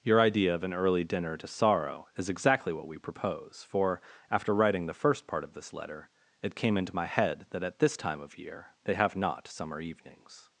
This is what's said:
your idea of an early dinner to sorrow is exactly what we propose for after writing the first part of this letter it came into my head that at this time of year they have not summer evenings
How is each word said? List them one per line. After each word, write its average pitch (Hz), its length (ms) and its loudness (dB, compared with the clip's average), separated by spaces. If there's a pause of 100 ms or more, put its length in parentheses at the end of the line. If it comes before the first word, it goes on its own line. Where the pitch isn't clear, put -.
your 113 160 6
idea 104 360 6
of 85 80 -4
an 92 100 -4
early 92 300 2
dinner 82 340 -2
to - 80 -14
sorrow 78 600 0 (100)
is 90 100 -4
exactly 98 460 2
what 76 140 -6
we 78 100 -10
propose - 680 -6
for 95 340 0 (300)
after 107 240 0
writing 101 320 4
the 82 80 -6
first - 320 0
part 78 160 -4
of 73 100 -14
this - 200 -14
letter 78 360 -12 (320)
it 101 140 -4
came 110 200 2
into 90 200 -2
my 85 100 -2
head 82 460 0
that 90 120 -6
at 90 140 -6
this 151 180 2
time 76 240 -4
of 71 160 -14
year 78 340 -14 (160)
they 98 100 0
have 101 200 2
not 92 320 -2
summer 78 320 -8
evenings - 720 -14 (100)